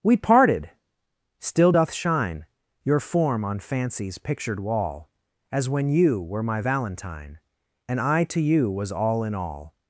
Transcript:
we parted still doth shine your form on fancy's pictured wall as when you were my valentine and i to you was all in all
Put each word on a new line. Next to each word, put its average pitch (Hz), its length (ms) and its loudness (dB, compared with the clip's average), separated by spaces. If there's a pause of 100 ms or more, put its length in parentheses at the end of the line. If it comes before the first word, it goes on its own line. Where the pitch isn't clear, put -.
we 226 140 6
parted 214 540 4 (680)
still 175 340 4
doth 165 240 4
shine 107 520 -2 (400)
your 143 160 2
form 143 420 0
on 101 160 -4
fancy's 113 580 -6
pictured - 440 -6
wall 98 500 -4 (420)
as 131 160 -2
when 143 220 0
you 143 320 4
were 101 220 -6
my 110 180 -2
valentine 92 800 -6 (480)
and 123 140 -4
i 156 240 0
to 170 160 -4
you 147 280 2
was 98 220 -4
all 110 320 0
in 107 100 -4
all 78 400 -8 (160)